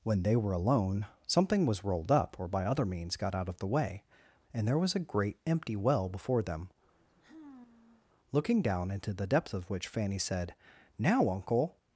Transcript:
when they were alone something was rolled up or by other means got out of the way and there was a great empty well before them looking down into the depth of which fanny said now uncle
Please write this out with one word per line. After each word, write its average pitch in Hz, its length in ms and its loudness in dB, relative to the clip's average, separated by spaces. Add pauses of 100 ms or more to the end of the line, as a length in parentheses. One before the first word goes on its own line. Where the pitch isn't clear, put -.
when 104 200 2
they 107 120 4
were 104 180 2
alone 101 520 2 (220)
something 190 380 4
was 98 180 0
rolled 90 280 0
up - 280 4
or 92 80 -4
by 95 180 0
other 127 200 2
means 87 320 -4
got 98 180 -2
out 92 140 -2
of 90 100 -8
the 98 80 -4
way 101 360 -2 (500)
and 110 140 -2
there 135 120 2
was 180 160 0
a 196 40 0
great 104 460 0
empty 160 300 0
well 101 340 2
before 110 320 0
them 90 280 -6 (1600)
looking 196 280 2
down 92 300 0
into 98 220 -4
the 98 140 -4
depth 139 280 0
of 90 160 -6
which 95 180 -4
fanny 98 300 -2
said 90 380 -4 (420)
now 165 320 2
uncle 117 480 0 (180)